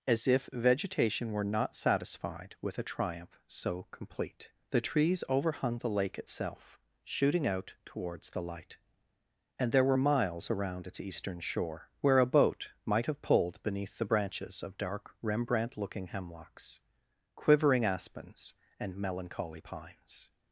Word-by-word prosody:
As 115 Hz, -1 st, +8 dB
if 130 Hz, +1 st, +3 dB
vegetation 125 Hz, -, +2 dB
were 105 Hz, -1 st, -1 dB
not 105 Hz, +2 st, 0 dB
satisfied -, -, +1 dB
with -, -, -5 dB
a -, -, -2 dB
triumph 85 Hz, +1 st, -5 dB
so 90 Hz, +1 st, 0 dB
complete, -, -, -8 dB, 0.2 s
the -, -, +3 dB
trees 165 Hz, +4 st, +3 dB
overhung 135 Hz, -3 st, 0 dB
the 120 Hz, 0 st, -3 dB
lake 100 Hz, -2 st, -1 dB
itself, -, -, -2 dB, 0.2 s
shooting 145 Hz, +3 st, +1 dB
out 95 Hz, -1 st, -2 dB
towards 85 Hz, -2 st, -5 dB
the 90 Hz, -, -4 dB
light; 85 Hz, -1 st, -10 dB, 0.8 s
and 125 Hz, -3 st, +1 dB
there 130 Hz, 0 st, +6 dB
were 135 Hz, 0 st, +4 dB
miles 130 Hz, -, +3 dB
around 95 Hz, -4 st, -3 dB
its -, -, +2 dB
eastern 95 Hz, -2 st, -3 dB
shore, 80 Hz, -1 st, -4 dB
where 135 Hz, -2 st, +5 dB
a 130 Hz, -, +7 dB
boat 125 Hz, -, +3 dB
might 110 Hz, +5 st, +1 dB
have 150 Hz, -1 st, -3 dB
pulled 85 Hz, 0 st, +2 dB
beneath 100 Hz, -2 st, -4 dB
the 115 Hz, -, -1 dB
branches 100 Hz, -3 st, 0 dB
of 95 Hz, 0 st, -9 dB
dark 100 Hz, +2 st, -6 dB
Rembrandt 115 Hz, +1 st, -1 dB
looking 100 Hz, -2 st, -6 dB
hemlocks, 85 Hz, -9 st, -6 dB, 0.6 s
"quivering 145 Hz, -5 st, +5 dB
aspens," 95 Hz, -4 st, 0 dB, 0.3 s
and 95 Hz, -2 st, -6 dB
melancholy 90 Hz, -4 st, -6 dB
pines. -, -, -8 dB
105 Hz, 145 wpm, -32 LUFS, 90-125 Hz, 0.8 s, As